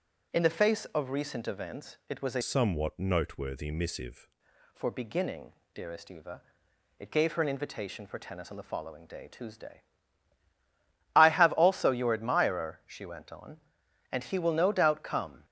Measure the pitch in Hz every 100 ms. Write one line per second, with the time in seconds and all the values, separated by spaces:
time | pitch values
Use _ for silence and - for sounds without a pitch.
0 | _ _ _ 170 170 - 214 214 - 151
1 | 131 139 147 123 113 101 87 101 - -
2 | _ - 131 123 - 139 113 80 78 -
3 | 95 90 73 - 67 67 73 78 85 -
4 | 64 - - _ _ _ _ _ 127 107
5 | 110 160 170 80 62 _ _ - 87 85
6 | - 87 87 87 _ _ _ _ _ _
7 | 104 156 156 170 151 135 143 - 101 -
8 | 101 113 - 90 87 101 - 85 78 78
9 | 85 80 65 - 113 107 - - _ _
10 | _ _ _ _ _ _ _ _ _ _
11 | _ 156 160 160 170 147 180 185 147 123
12 | 120 110 113 160 127 90 80 - _ -
13 | 92 85 76 82 87 156 _ _ _ _
14 | _ 131 - 190 170 160 185 190 160 151
15 | - 139 85 65 -